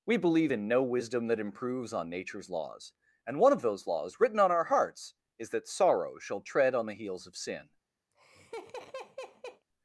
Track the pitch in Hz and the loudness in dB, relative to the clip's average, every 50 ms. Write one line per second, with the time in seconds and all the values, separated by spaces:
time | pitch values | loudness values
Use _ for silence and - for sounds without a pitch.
0 | _ - 233 208 165 170 160 160 160 143 131 104 104 107 120 127 139 123 120 123 | _ 0 0 4 4 4 4 4 4 2 0 0 0 2 2 2 4 2 0 -2
1 | 117 110 123 120 117 113 117 107 107 104 98 - 127 123 127 131 120 110 113 98 | -2 0 -2 -2 2 2 0 0 0 -6 -6 -6 -6 -4 -4 -4 -6 -4 -4 -6
2 | 82 85 87 92 92 - - 101 85 87 90 82 76 64 52 53 - - _ _ | -4 -4 -6 -8 -8 -8 -12 -12 -10 -6 -6 -6 -6 -6 -12 -16 -18 -20 _ _
3 | _ _ _ _ _ 113 135 147 220 277 285 185 123 113 104 92 - 95 87 78 | _ _ _ _ _ -8 2 4 6 6 6 4 0 -2 -2 -2 -4 -4 -2 -2
4 | 73 92 - - 220 254 214 214 196 180 175 170 160 - 277 247 127 82 - - | -2 -6 2 2 2 2 4 4 4 4 4 2 2 2 2 2 2 0 -4 -14
5 | - - _ _ _ _ _ - 113 - - 110 - - - - 202 170 131 98 | -18 -18 _ _ _ _ _ -14 -10 -4 -4 -6 -4 -6 2 4 4 6 6 4
6 | 80 67 67 - - - 110 101 - - - 151 135 131 127 120 113 110 104 95 | 0 -4 -8 -12 -10 -8 -8 -8 -8 -2 2 4 4 4 4 0 -2 -2 -8 -8
7 | 113 98 92 90 - 90 - - - 120 95 76 73 _ _ _ _ _ _ _ | -8 -8 -8 -8 -10 -16 -14 -10 -8 -8 -8 -10 -12 _ _ _ _ _ _ _
8 | _ _ _ _ _ _ _ - - _ - 440 - - - 494 - - - 523 | _ _ _ _ _ _ _ -20 -18 _ -14 -14 -14 -14 -16 -16 -14 -12 -14 -14
9 | - - _ - 523 - _ _ - 508 - _ _ _ _ _ | -14 -14 _ -16 -16 -16 _ _ -18 -18 -18 _ _ _ _ _